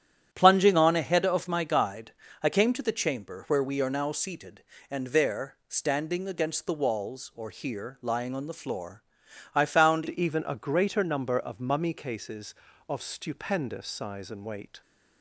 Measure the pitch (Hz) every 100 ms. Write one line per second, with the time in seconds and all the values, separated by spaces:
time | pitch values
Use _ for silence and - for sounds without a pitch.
0 | _ _ _ - 185 190 202 175 160 170
1 | 143 175 190 175 180 170 160 147 104 104
2 | 113 _ - - 151 190 226 247 - -
3 | 160 127 95 92 - 143 131 139 131 139
4 | 147 151 - 170 98 - _ - - 139
5 | 127 147 135 107 135 _ _ - - 139
6 | 156 175 190 170 160 165 - 156 135 107
7 | 101 131 - - 110 - 131 104 113 131
8 | 120 117 123 131 147 160 135 104 87 101
9 | _ _ _ - - 147 147 165 160 160
10 | 156 - 170 156 - 127 143 156 202 214
11 | 180 147 127 127 127 107 123 147 170 160
12 | 139 113 - 107 104 - - _ - 139
13 | - - 180 - - 196 131 104 - -
14 | 110 98 98 101 104 104 - - _ _
15 | _ _